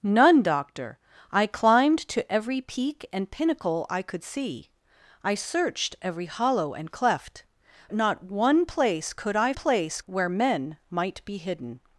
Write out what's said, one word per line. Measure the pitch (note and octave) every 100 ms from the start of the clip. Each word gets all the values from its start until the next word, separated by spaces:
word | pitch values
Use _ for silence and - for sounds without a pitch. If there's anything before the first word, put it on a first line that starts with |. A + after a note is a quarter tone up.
"None, | G3+ G#3+ D4 D#4+
Doctor. | F3+ C#3+ - - A#2 - _ - _
I | G3
climbed | G#3+ - A3+ A#3 C#4+ D#4 -
to | - -
every | G#3 A3 C4
peak | - - C4 D4 -
and | G3 F#3+
pinnacle | - D#4+ D#4+ F3+ E3 -
I | F3+
could | F#3+ F3+
see. | - C#4 B3+ B2+ - _ _ _ _ _
I | G3
searched | G#3 - E4+ E4+ - - -
every | F#3 E3+
hollow | F3 - B3 B3 D3+
and | - D#3+
cleft. | - B3 E3 - - _ _ _ - -
Not | G#3+ G#3+ -
one | F#3 G3+ B3 D#4
place | F4 - B3+ E3 -
could | - G#3+ G#3
I | B3
place | C4 E4 A#3 D#3 - -
where | F#3+ F3+
men | F#3 C4 F3+ C3+ D#3 _
might | F3 F#3 -
be | - G3+
hidden." | F3 E3+ B2 A#2+ _